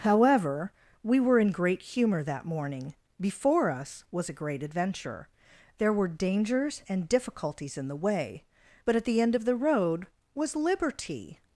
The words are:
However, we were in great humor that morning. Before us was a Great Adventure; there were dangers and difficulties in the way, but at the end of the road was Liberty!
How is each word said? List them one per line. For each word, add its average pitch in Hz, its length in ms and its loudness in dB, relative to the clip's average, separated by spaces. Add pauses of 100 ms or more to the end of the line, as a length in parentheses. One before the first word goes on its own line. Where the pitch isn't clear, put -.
However, 208 680 4 (320)
we 247 160 2
were 254 180 4
in 208 140 4
great 180 320 0
humor 208 400 0
that 139 200 -6
morning. 143 520 -8 (240)
Before 269 500 2
us 135 420 -8
was 175 180 -4
a 170 40 -10
Great 143 300 -6
Adventure; 151 680 -6 (480)
there 214 160 2
were 202 140 2
dangers 208 800 -2
and 185 180 -4
difficulties 156 680 -2
in 135 100 -6
the 143 80 -8
way, 160 480 -4 (420)
but 233 100 2
at 226 80 2
the 233 180 2
end 233 140 4
of 233 120 0
the 247 100 2
road 208 500 2 (300)
was 294 200 -4
Liberty! 302 840 -2 (160)